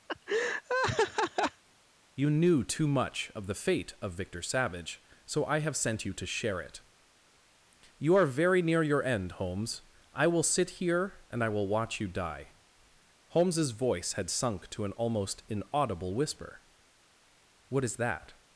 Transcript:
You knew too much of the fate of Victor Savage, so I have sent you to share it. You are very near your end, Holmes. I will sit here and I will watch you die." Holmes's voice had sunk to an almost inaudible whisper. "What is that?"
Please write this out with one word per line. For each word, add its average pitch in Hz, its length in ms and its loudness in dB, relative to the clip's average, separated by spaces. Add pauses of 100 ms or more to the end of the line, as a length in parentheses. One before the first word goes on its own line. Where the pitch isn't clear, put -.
(2250)
You 143 160 2
knew 156 320 6
too 151 260 0
much 131 420 0
of 101 160 -8
the 98 80 -4
fate 151 480 -2
of 101 100 -6
Victor 87 300 -8
Savage, 92 600 -4 (220)
so - 220 -2
I 151 140 0
have 151 160 -2
sent 110 280 -2
you 98 100 -4
to - 120 -8
share 95 340 -2
it. - 220 -14 (1160)
You 156 180 4
are 190 100 8
very 170 340 4
near 165 220 2
your 143 200 2
end, 95 300 -2
Holmes. 98 500 -4 (300)
I 147 140 2
will 170 160 4
sit - 360 0
here 180 520 -2
and 117 120 -2
I 113 60 2
will 104 200 0
watch 110 340 0
you 101 60 -2
die." 85 420 -6 (800)
Holmes's 160 420 2
voice 110 420 0
had 92 160 -2
sunk 110 420 -2
to - 140 -6
an 98 80 -2
almost 113 560 -2
inaudible 101 680 -2
whisper. - 460 -4 (1120)
"What 127 140 0
is 113 120 -4
that?" 113 380 -4 (220)